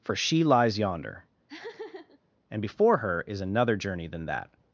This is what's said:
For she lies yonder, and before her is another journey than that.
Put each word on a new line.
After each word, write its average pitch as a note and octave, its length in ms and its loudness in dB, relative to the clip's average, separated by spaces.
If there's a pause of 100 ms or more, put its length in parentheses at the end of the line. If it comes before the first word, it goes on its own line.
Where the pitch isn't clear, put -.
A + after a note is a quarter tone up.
For - 120 -2
she D#3+ 280 2
lies A#2+ 360 4
yonder, E2 460 -4 (1200)
and A2 100 -6
before G3+ 380 2
her F2+ 280 -2
is G2+ 140 -8
another A2 360 2
journey F2+ 320 -6
than E2 180 -10
that. C2 240 -6 (240)